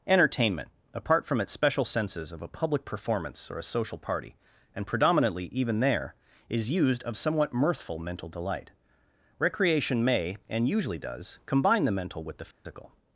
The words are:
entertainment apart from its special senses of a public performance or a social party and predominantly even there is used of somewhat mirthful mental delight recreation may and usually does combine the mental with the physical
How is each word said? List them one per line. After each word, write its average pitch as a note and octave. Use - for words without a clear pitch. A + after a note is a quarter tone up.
entertainment A#2+
apart D#3+
from B2+
its G2+
special C#3
senses F2+
of E2
a E2+
public D3+
performance G2
or E2
a E2+
social -
party D2+
and G2
predominantly A#2
even A#2
there A2
is A2+
used C3+
of A#2
somewhat D#3
mirthful B2
mental E2+
delight F2
recreation D#3+
may G#2
and A#2
usually D3
does B1+
combine F3
the A2+
mental F2+
with D#2
the D2
physical -